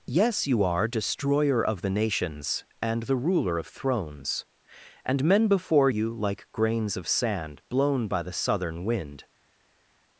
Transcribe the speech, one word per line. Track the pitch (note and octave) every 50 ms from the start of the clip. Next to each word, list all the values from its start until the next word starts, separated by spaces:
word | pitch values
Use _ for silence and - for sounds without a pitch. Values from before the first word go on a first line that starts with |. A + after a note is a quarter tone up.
| _
"Yes, | - A#2+ D#3+ G#3+ A#3+ A3 - -
you | C#3+ B2+ G#2 G2
are | F2+ F2 F2 G2+
destroyer | A#2 A#2 A2+ - - - - - C#3 C#3 D3 D3+ C#3+ C3 A#2 -
of | - G#2+ F2
the | G#2 G2
nations | F#2+ G#2 A2 A2 - - - E2 D2+ D2 C#2+ - - - - _ _ _
and | - A2+ A2+ A#2 A2+
the | A2+ C3+
ruler | B2 B2 E3 F#3+ E3 A#2+ F2+ E2+
of | E2+ D#2
thrones, | - - - - C3+ B2+ A2 E2+ D2+ D2 C#2+ C2+ - - - - _ _ _ _ _ - - - - - - _
and | - C3+ C3+ C3+
men | E3 F#3+ G#3+ A3+
before | G#3 G3+ F#3 - - D#3+ D3 C3+
you | C3+ A#2 G#2+ G#2+ A2+
like | A#2 A2+ G#2+ G2+ G2+ - - _
grains | - - A2 A2 A2+ A#2 A2 G#2 -
of | G2 E2+
sand | - - - B2 A2+ G#2 F2+ D#2 D#2 D2 - _ _
blown | A#2+ C3 C#3 C#3+ C#3+ C3 A#2
by | G2 G2+ F2+
the | E2 F2+
southern | E2+ - - - A2+ F#2 F2 E2+ E2 E2+ F2+
wind. | G#2+ A#2+ G2+ D#2+ C#2+ C#2+ C#2 - _ _ _ _ _ _ _ _ _ _ _ _ _ _ _ _ _ _